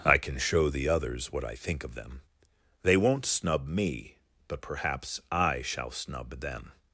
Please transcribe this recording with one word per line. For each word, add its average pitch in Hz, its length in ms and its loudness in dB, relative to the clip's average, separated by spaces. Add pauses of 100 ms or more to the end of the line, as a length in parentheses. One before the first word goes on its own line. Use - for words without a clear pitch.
"I 71 140 6
can 69 200 -4
show 78 320 4
the 69 200 0
others 62 420 0
what 67 140 -4
I 57 120 -8
think 71 280 -6
of 60 120 -10
them. 60 260 -12 (640)
They 92 120 8
won't 127 300 4
snub 78 420 0
me, 80 500 -2 (300)
but 73 140 -6
perhaps 71 580 -4 (120)
I 80 300 2
shall 60 300 -6
snub 62 480 -8
them. 62 320 -8 (220)